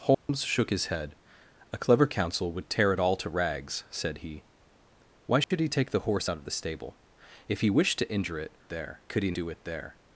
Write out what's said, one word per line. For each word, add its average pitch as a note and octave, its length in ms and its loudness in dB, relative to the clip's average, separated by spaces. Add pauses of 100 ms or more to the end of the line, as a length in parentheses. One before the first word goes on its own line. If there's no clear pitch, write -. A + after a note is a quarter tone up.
Holmes - 420 2
shook - 280 0
his F#2+ 160 0
head. D#2 280 -4 (560)
"A - 60 -8
clever B2+ 300 6
counsel F2 460 0
would F2+ 180 -6
tear G2+ 200 4
it F#2 80 2
all F#2 180 4
to - 120 -6
rags," D#2 640 -2
said D#2+ 280 -4
he. D#2 260 -12 (800)
"Why A#2+ 120 4
should D#3+ 200 0
he D#3+ 100 0
take - 220 0
the - 160 0
horse G2+ 200 0
out E2+ 120 -2
of D2 80 -16
the - 100 -4
stable? D#2+ 420 -6 (520)
If G#2 100 -2
he A2 100 4
wished C3+ 300 2
to - 140 -2
injure E2+ 260 -2
it D#2 160 -10 (160)
there E2 360 -8
could G2 180 -2
he F#2 100 0
do E2+ 160 -4
it - 160 -12
there? E2 320 -8 (180)